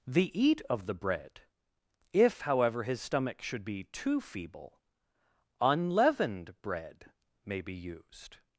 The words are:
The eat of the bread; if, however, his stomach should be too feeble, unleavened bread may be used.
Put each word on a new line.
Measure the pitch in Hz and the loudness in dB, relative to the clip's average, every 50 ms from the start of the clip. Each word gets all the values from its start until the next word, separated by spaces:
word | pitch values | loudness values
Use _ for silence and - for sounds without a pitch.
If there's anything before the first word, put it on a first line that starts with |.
| _ | _
The | 131 127 170 190 - - 190 | 2 2 2 2 2 2 4
eat | 254 294 311 - - | 4 4 4 2 0
of | - 127 107 95 | -2 -2 -2 0
the | 107 98 | -6 -6
bread; | 85 - 95 90 76 69 - _ - - _ _ _ _ _ _ _ _ _ _ _ _ _ | -2 0 0 0 0 -4 -14 _ -20 -20 _ _ _ _ _ _ _ _ _ _ _ _ _
if, | - 185 233 240 - - | 4 6 6 6 4 0
however, | - 147 139 127 123 117 113 120 110 | -2 0 4 4 4 4 2 0 -2
his | 120 127 113 | -2 -2 -4
stomach | - - - 139 131 127 - - | -2 -2 -2 0 0 -2 -4 -8
should | - - - 113 98 | -10 -8 -8 -6 -6
be | 110 104 98 92 | -6 -6 -8 -8
too | _ - - - 269 294 285 | _ -14 -6 -2 -2 -2 -2
feeble, | - - - 98 85 76 - 78 73 - _ _ _ _ _ _ _ _ _ _ _ _ _ _ _ _ _ _ | -4 -6 -8 -8 -8 -8 -12 -14 -16 -16 _ _ _ _ _ _ _ _ _ _ _ _ _ _ _ _ _ _
unleavened | 120 131 143 160 175 175 175 208 240 302 - - 202 123 101 92 85 87 - _ | 2 4 4 2 0 2 4 4 4 4 4 2 -2 -2 -2 -8 -10 -12 -16 _
bread | - 104 92 82 82 76 69 _ - - _ _ _ _ _ _ _ | -6 -4 -4 -4 -6 -10 -16 _ -20 -20 _ _ _ _ _ _ _
may | 101 98 95 | -6 -6 -4
be | 87 95 92 | -4 -6 -10
used. | 90 87 87 85 78 - _ - - - - - - _ _ _ | -8 -8 -10 -10 -12 -14 _ -20 -20 -20 -20 -20 -20 _ _ _